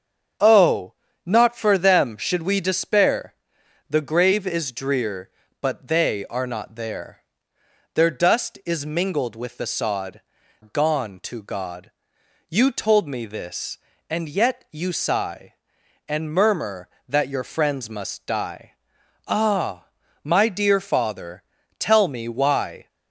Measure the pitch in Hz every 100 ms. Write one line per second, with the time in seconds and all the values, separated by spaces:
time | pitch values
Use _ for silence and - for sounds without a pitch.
0 | _ _ _ _ 214 220 165 110 92 _
1 | _ _ - 220 240 - 214 190 185 180
2 | 131 107 - 180 165 196 175 185 - 208
3 | 175 107 - _ _ _ _ _ _ 151
4 | 143 160 185 208 185 165 135 120 135 135
5 | 110 95 95 _ _ _ 135 117 135 165
6 | 151 104 98 120 127 113 95 110 113 98
7 | - - _ _ _ _ _ _ _ -
8 | 165 135 175 233 - - - 165 147 156
9 | 190 156 123 110 120 - 120 - 113 101
10 | 95 107 _ _ _ _ 110 - 156 151
11 | 110 92 - 117 101 101 92 87 - _
12 | _ _ _ _ _ 175 262 - 220 214
13 | 156 127 110 104 90 - - - _ _
14 | _ 170 160 156 240 254 _ 151 180 -
15 | - 120 92 87 - _ _ _ _ _
16 | - 151 156 160 220 190 110 92 90 _
17 | _ 143 139 135 123 - 147 139 110 107
18 | 98 - - 110 92 85 - _ _ _
19 | _ _ - 202 220 196 120 90 _ _
20 | _ _ 147 180 226 185 202 202 - 139
21 | 113 95 87 92 _ _ _ _ - 220
22 | 180 127 117 117 139 135 95 85 - _
23 | _